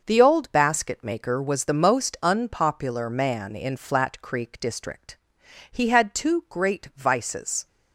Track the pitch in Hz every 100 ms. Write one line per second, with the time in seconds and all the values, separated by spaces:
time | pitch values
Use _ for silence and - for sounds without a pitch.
0 | - 226 254 330 262 147 147 156 - -
1 | 110 107 - 127 139 139 - 147 175 262
2 | - - 170 208 240 - 160 - 135 120
3 | 117 123 139 117 98 107 131 131 - 131
4 | 131 - - 123 117 - 123 - - -
5 | - - _ _ _ - - - 233 240
6 | 208 - 302 339 _ - 190 196 - -
7 | 131 127 - - - - - _ _